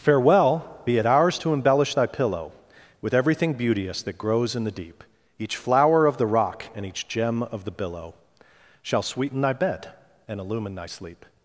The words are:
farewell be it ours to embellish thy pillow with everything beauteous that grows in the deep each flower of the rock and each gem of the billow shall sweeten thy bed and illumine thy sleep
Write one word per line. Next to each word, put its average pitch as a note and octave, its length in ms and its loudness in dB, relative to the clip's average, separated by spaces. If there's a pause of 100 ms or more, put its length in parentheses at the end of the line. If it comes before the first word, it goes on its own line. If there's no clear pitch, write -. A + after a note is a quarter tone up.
farewell D3+ 840 4
be A#2+ 100 2
it G#2+ 100 2
ours D3+ 320 4
to D#3+ 140 -2
embellish C3+ 440 2
thy B2+ 100 2
pillow F2+ 460 -4 (500)
with G#2+ 120 -2
everything D3+ 400 2
beauteous G#2+ 480 -2
that F#2+ 140 -8
grows A2+ 380 0
in A#2+ 80 -4
the A2 80 -2
deep E2+ 320 -14 (380)
each A2 160 -6
flower D3+ 500 4
of C3+ 120 0
the B2 80 2
rock G#2+ 360 0 (140)
and G2 100 -8
each - 220 -10
gem A#2 340 -2
of A2 220 -8
the G2+ 80 -8
billow E2+ 420 -10 (680)
shall A2 220 0
sweeten C3+ 380 -4
thy C3+ 140 0
bed D#3+ 340 -4 (400)
and G#2+ 100 -8
illumine G2+ 380 -6
thy F2 100 -10
sleep F2 400 -16 (200)